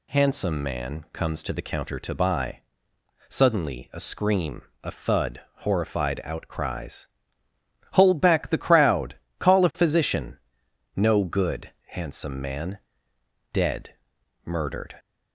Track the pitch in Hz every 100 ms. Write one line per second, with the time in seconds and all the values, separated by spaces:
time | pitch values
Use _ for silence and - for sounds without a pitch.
0 | _ 143 143 - 87 76 71 62 62 78
1 | - - 80 80 - 76 - 76 71 67
2 | - 71 92 80 62 - _ _ _ _
3 | _ _ _ - 131 110 78 62 - 87
4 | - - 104 101 78 57 - _ 87 -
5 | - 101 67 62 _ _ 104 92 78 82
6 | 73 71 - 80 - - 69 58 55 -
7 | - _ _ _ _ _ _ _ _ -
8 | 190 165 180 160 - 165 - 165 135 90
9 | 65 - _ _ 180 190 180 - 165 160
10 | - 80 58 62 _ _ _ _ _ -
11 | 110 107 92 95 90 65 - _ _ -
12 | 80 - 73 67 67 69 87 98 _ _
13 | _ _ _ _ _ 95 85 57 - _
14 | _ _ _ _ - 85 73 65 - -
15 | _ _ _